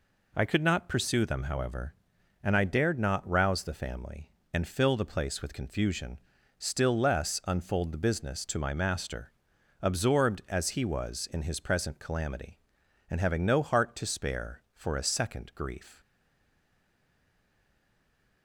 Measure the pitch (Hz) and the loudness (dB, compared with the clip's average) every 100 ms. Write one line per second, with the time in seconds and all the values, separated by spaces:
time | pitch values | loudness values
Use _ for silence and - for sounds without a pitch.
0 | _ _ _ - 110 160 160 175 - 127 | _ _ _ -2 2 4 4 2 0 -2
1 | - 120 110 65 67 67 64 62 64 _ | 2 2 2 0 -2 -2 -2 -6 -8 _
2 | _ _ _ _ 104 101 98 120 156 147 | _ _ _ _ 2 4 4 2 2 2
3 | 107 95 95 90 95 92 - 76 67 64 | 2 0 2 4 4 2 -4 -6 -6 -6
4 | 67 73 76 _ _ 85 82 - 135 123 | -10 -12 -14 _ _ -2 -2 2 2 4
5 | 92 - 69 - 73 - 65 - 104 87 | -2 -2 -2 -4 -8 -8 -6 0 0 0
6 | 62 62 _ _ _ _ - - 127 117 | -8 -12 _ _ _ _ -6 2 2 4
7 | 135 87 78 - - 90 87 95 85 78 | 4 2 0 -4 0 -2 0 -2 0 0
8 | 113 95 69 65 - 85 69 73 95 90 | 0 0 -6 -8 -6 -4 -2 0 0 -2
9 | - 58 60 _ _ _ _ _ 95 90 | -4 -10 -12 _ _ _ _ _ -2 2
10 | 123 143 127 98 - 92 85 - 117 69 | 4 4 4 0 -2 -2 -2 -2 -2 -2
11 | 60 60 - 82 76 78 - 90 - 73 | -4 -8 -6 -4 -4 -6 0 0 0 -8
12 | - 80 76 65 - - _ _ _ _ | -4 -4 -2 -6 -12 -18 _ _ _ _
13 | _ 85 92 82 92 139 147 120 117 - | _ 0 2 2 4 2 4 2 2 -4
14 | 107 - 71 64 58 60 _ _ 90 71 | -6 -4 -4 -4 -6 -12 _ _ -4 -2
15 | - - 113 - - - 69 62 - - | -2 -2 -4 -6 -12 -8 -8 -8 -14 -20
16 | _ _ _ _ _ _ _ _ _ _ | _ _ _ _ _ _ _ _ _ _
17 | _ _ _ _ _ _ _ _ _ _ | _ _ _ _ _ _ _ _ _ _
18 | _ _ _ _ | _ _ _ _